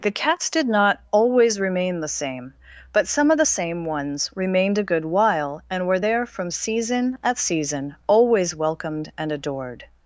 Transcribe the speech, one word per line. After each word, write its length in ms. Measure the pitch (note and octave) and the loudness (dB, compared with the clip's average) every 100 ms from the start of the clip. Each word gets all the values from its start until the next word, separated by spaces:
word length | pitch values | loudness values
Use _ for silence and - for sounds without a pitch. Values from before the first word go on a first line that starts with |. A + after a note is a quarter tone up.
The 80 | G#3 | -2
cats 400 | G3+ C#4+ F4 - | 0 0 0 0
did 180 | D#4+ C4 | 0 2
not 320 | G#3 G3+ - - | 4 2 0 0
always 480 | G#3 A#3 B3 A#3 G3+ | 2 4 4 4 2
remain 400 | F#3+ F3+ F#3 F3 | -2 0 -2 -2
the 80 | D3+ | -6
same, 480 | - C#3 B2+ B2+ - - - - | -6 -6 -8 -14 -20 -20 -20 -2
but 160 | G#3+ - | -2 0
some 220 | - D4 | 2 4
of 80 | D#4 | 4
the 80 | |
same 400 | D#4 - E3+ E3+ | 2 0 -2 -4
ones 460 | E3 D3+ C#3+ C#3+ - | -4 -4 -4 -6 -6
remained 440 | - F#3 F#3 F#3+ G3+ | -4 0 2 2 0
a 60 | |
good 200 | G3 E3 | 0 -2
while, 580 | D#3+ F#3 A3 E3+ C#3+ C#3 - | 0 2 2 2 -2 -6 -6
and 160 | F#3 F3+ | -4 0
were 140 | F#3 | 0
there 300 | G#3+ A#3 B3 | 2 0 -2
from 240 | - F3+ | -6 -6
season 680 | - - A3+ A3+ B3 B3 B3+ | -6 -4 -2 -2 -2 -2 -2
at 160 | B3 B3 | -2 -2
season, 560 | - E3 C#3+ C#3+ C#3 - | -2 -2 -2 -4 -6 -8
always 500 | - G#3+ A#3+ A3 F3 | 2 4 6 4 0
welcomed 560 | D#3 D#3 E3 E3 D#3 D#3 - | -2 -2 -2 -6 -6 -8 -6
and 140 | D#3 | -4
adored. 540 | D3 C#3+ C#3 B2+ A#2 - _ | -4 -4 -6 -8 -12 -18 _